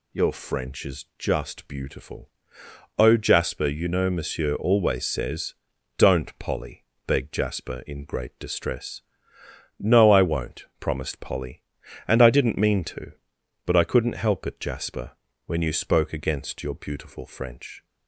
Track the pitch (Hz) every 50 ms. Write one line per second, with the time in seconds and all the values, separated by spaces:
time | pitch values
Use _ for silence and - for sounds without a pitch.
0 | _ _ _ 90 90 80 - - - - 73 67 65 65 - - - 71 69 -
1 | - _ _ _ - 104 92 78 71 - - - - _ 71 69 67 67 - -
2 | - - 58 55 - _ _ _ _ _ _ - - - - - - _ _ -
3 | 107 113 117 113 104 - 98 85 82 - - _ 78 71 73 76 85 85 87 92
4 | 92 92 92 85 80 - - - 78 73 71 - - 87 98 104 90 76 64 62
5 | - - - - 60 64 73 85 - - _ _ _ _ _ _ _ _ _ -
6 | 110 98 92 82 69 - - _ - - 67 58 58 60 60 _ _ _ _ _
7 | _ - 73 67 65 69 - - 69 65 - - _ - 65 62 - - 73 71
8 | 71 - - 64 64 62 _ _ - 71 - - - - 65 64 - - - -
9 | _ _ _ _ _ _ _ - - - - - _ _ _ _ - 107 120 117
10 | 110 107 101 95 95 82 76 67 60 - - - - _ _ _ - - 67 67
11 | 65 - - _ - - 65 65 65 64 65 _ _ _ _ _ _ - - -
12 | - - 107 117 120 120 120 143 123 120 - - 104 107 104 98 85 - - -
13 | - - - _ _ _ _ _ _ _ _ _ _ - 90 87 85 - - 123
14 | 110 117 - - - 110 101 - - - - _ - 73 65 - - - - 64
15 | 62 60 _ _ _ _ _ _ _ - 85 85 82 80 78 - - _ 90 82
16 | 76 - - 73 - 82 76 71 65 - - - - 73 69 - - 76 73 69
17 | - - - - 65 - - - 67 64 62 - - - - - _ _ _ _
18 | _